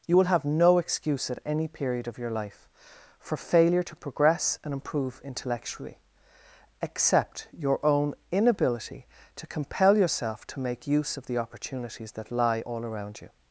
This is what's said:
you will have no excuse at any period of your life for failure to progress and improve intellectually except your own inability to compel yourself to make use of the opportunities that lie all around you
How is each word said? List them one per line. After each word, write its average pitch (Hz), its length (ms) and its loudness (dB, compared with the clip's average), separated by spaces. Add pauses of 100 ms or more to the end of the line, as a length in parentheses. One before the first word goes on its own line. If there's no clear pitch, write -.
you 175 100 6
will 185 100 6
have 175 200 2
no 170 320 6
excuse - 520 -2
at 123 140 -4
any 156 240 -2
period 123 400 -4
of 113 100 -8
your 120 120 -6
life 107 380 -6 (520)
for - 160 -4
failure 175 480 4
to - 120 -10
progress - 680 0
and 143 100 -4
improve 135 500 -4
intellectually 127 760 -8 (840)
except - 720 0
your 139 340 0
own 147 280 2 (180)
inability 143 760 0 (300)
to - 100 -12
compel 190 520 2
yourself 127 500 -2
to - 120 -10
make 123 280 -6
use 147 300 0
of - 80 -12
the 123 120 -2
opportunities 113 760 -8
that - 180 -8
lie 117 300 2
all 117 240 -6
around 107 380 -8
you - 80 -18 (220)